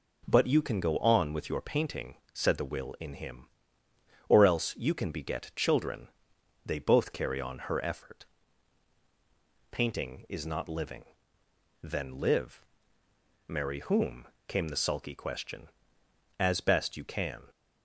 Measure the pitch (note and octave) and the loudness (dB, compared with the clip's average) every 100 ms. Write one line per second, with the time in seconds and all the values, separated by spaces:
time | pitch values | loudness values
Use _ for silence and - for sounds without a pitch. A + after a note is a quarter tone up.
0 | _ _ - A#2+ C3 D3+ D3 G#2 E2+ D#2 | _ _ 4 4 6 2 2 0 0 2
1 | A#2 A2+ D2+ D2+ - C#2+ - C#3+ D#3 - | 4 4 4 -2 -4 -6 -4 -4 -4 -6
2 | A#1+ - _ - - - C#2 C2+ C2 - | -10 -16 _ 0 0 2 -2 -4 -6 -8
3 | D2+ C#2+ C#2 B1 B1 _ _ _ _ _ | -10 -8 -10 -12 -20 _ _ _ _ _
4 | _ - _ G#2+ G2+ E2+ - - B2+ E3+ | _ -20 _ 10 10 8 -2 -2 -2 0
5 | F#2+ D2+ C2+ B1 - - - D3+ D#2 G#1+ | -2 -4 -6 -6 -6 -2 2 2 0 -8
6 | A1+ _ _ _ _ _ - D2+ C#2+ B2 | -12 _ _ _ _ _ -6 -4 4 4
7 | - - C#2+ C2+ C2 C2 - D#2+ E2+ - | 4 -4 -4 -2 -6 -8 -4 -2 -2 -6
8 | - - - _ _ _ _ _ _ _ | -12 -20 -20 _ _ _ _ _ _ _
9 | _ _ _ _ _ _ _ - A#2+ - | _ _ _ _ _ _ _ -2 -2 -2
10 | C2 C2 - F2+ D#2 D#2+ E2 D#2+ C#2+ A#1+ | -6 -10 -10 -8 -4 -4 -4 -6 -6 -10
11 | - _ _ _ _ _ _ _ D#2+ D2+ | -16 _ _ _ _ _ _ _ -8 -6
12 | C2+ C2 G2 C3+ C2 - _ _ _ _ | -6 -4 0 0 -2 -16 _ _ _ _
13 | _ _ _ _ - D#2+ C#2 C#2+ - G#3+ | _ _ _ _ -8 -6 -4 -6 -2 0
14 | D2 A#1+ A#1 _ - G2 D#2+ C#2 - D2 | 0 -6 -18 _ -4 -2 -2 -2 -2 -2
15 | - C#2 - B1+ - G#1+ A#1 _ _ _ | -6 -8 -8 -8 -10 -12 -16 _ _ _
16 | _ _ _ - F#2 F2+ - E2+ - - | _ _ _ -2 0 2 2 2 0 -10
17 | - - E2+ A1+ - _ _ _ | -8 -6 -6 -8 -16 _ _ _